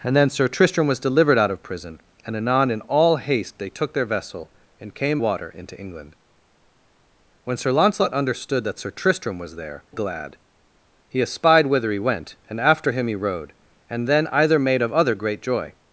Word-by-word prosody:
And 125 Hz, +2 st, -1 dB
then 145 Hz, -1 st, +6 dB
Sir 140 Hz, -1 st, +1 dB
Tristram 165 Hz, +3 st, +3 dB
was 135 Hz, -2 st, 0 dB
delivered 145 Hz, +1 st, +4 dB
out 105 Hz, -3 st, +3 dB
of 95 Hz, -, -8 dB
prison, 85 Hz, -4 st, -12 dB, 0.2 s
and 115 Hz, -, -7 dB
anon 125 Hz, +4 st, +1 dB
in 110 Hz, -1 st, -4 dB
all 160 Hz, +2 st, +3 dB
haste 130 Hz, -7 st, -3 dB
they -, -, -7 dB
took -, -, -5 dB
their -, -, -1 dB
vessel, -, -, -6 dB, 0.3 s
and 105 Hz, -1 st, -15 dB
came 145 Hz, +2 st, -1 dB
water 110 Hz, -7 st, -3 dB
into -, -, -15 dB
England. 80 Hz, -6 st, -14 dB, 1.3 s
When 125 Hz, 0 st, -4 dB
Sir 130 Hz, +2 st, -2 dB
Launcelot 205 Hz, +5 st, +3 dB
understood 130 Hz, -1 st, -2 dB
that -, -, -6 dB
Sir 100 Hz, -, -8 dB
Tristram 135 Hz, -, -1 dB
was 85 Hz, -2 st, -12 dB
there, 75 Hz, -3 st, -12 dB
glad. -, -, -8 dB, 0.7 s
He 130 Hz, -, -1 dB
espied 160 Hz, +4 st, +5 dB
whither 130 Hz, -6 st, 0 dB
he 100 Hz, -, -3 dB
went, -, -, -3 dB
and 110 Hz, +1 st, -8 dB
after 155 Hz, +2 st, +3 dB
him 125 Hz, -1 st, -3 dB
he 110 Hz, -, -3 dB
rode, 100 Hz, -3 st, -5 dB, 0.4 s
and 120 Hz, +1 st, -5 dB
then 150 Hz, +2 st, +3 dB
either 155 Hz, +3 st, +4 dB
made 130 Hz, -2 st, +1 dB
of 115 Hz, 0 st, -1 dB
other 165 Hz, -8 st, +3 dB
great 105 Hz, +1 st, -5 dB
joy. 125 Hz, -1 st, -4 dB
125 Hz, 190 wpm, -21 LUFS, 105-145 Hz, 1.3 s, then